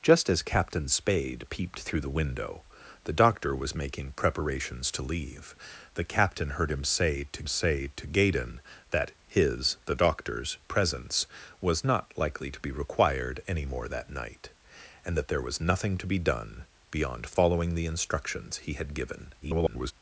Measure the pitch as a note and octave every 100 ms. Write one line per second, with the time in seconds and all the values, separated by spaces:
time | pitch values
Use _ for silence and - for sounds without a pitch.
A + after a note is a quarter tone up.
0 | - E3+ - F2+ - G2 E2 F2 C#2+ -
1 | - F#2+ C2 B1 - - F2+ - - D#2
2 | C#2 D2 D2 B1 G#1 G1+ - - - -
3 | - D#2+ A#2 G#2+ C#2+ C2+ C2+ - C#2 C#2
4 | C2+ - F2 D#2+ D2+ C#2 - B1 B1+ -
5 | C2+ E2+ B1+ C2+ - - - - - -
6 | E2+ - G2+ - D2+ C#2 D2+ C#2+ C#2 -
7 | F2 C#2 C#2 - E2 - F2 C#2+ C#2 -
8 | D2 F2 G2+ C#2+ A#1 A#1 - - - D#2
9 | C2 - - G2+ D2 A#1+ - - - D#2
10 | E2+ D#2 - A1+ A#1+ - _ - F2+ C#2
11 | B1 - - - - - F#2 E2 C3 A#2
12 | - - D2+ - C#2 - C#2+ C2+ C#2+ -
13 | F2+ C2+ B1+ C2 - E2+ C2+ B1+ A1+ A#1
14 | - C#2 A1+ - - _ _ - - -
15 | - E2 C#2+ D#2 B1+ - D#2+ F2+ G#2 F#2
16 | F2+ F#2+ E2 A#1+ A1 G#1+ B1+ _ _ D#2
17 | C#2 A#1+ A1+ - F2 F2 E2+ E2 E2 E2
18 | - E2 - - F2 - - D2 D2 D2
19 | B1 - - - D2 E2 D#2 A1+ B1+ -